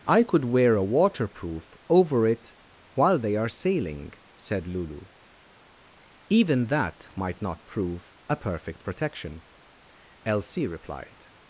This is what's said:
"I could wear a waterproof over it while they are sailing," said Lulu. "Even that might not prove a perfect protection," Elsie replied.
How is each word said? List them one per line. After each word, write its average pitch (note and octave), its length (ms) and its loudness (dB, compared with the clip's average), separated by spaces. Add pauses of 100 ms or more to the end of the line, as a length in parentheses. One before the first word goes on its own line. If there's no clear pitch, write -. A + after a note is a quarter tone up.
"I G3+ 160 4
could D#3 220 2
wear B2 300 4
a G2 80 2
waterproof G#2 920 -2 (120)
over D3+ 360 4
it A2+ 300 -2 (380)
while D#3+ 260 4
they G#2+ 160 0
are A2+ 140 0
sailing," E2 640 -4 (240)
said F#2 300 -4
Lulu. E2+ 340 -6 (1300)
"Even D#3+ 380 4
that A#2+ 480 -4
might F#2 260 -4
not D#2 240 -6
prove F2+ 500 -6 (140)
a D3 60 0
perfect E2+ 500 -8
protection," F#2 600 -8 (800)
Elsie G#2+ 420 -2
replied. - 600 -10 (220)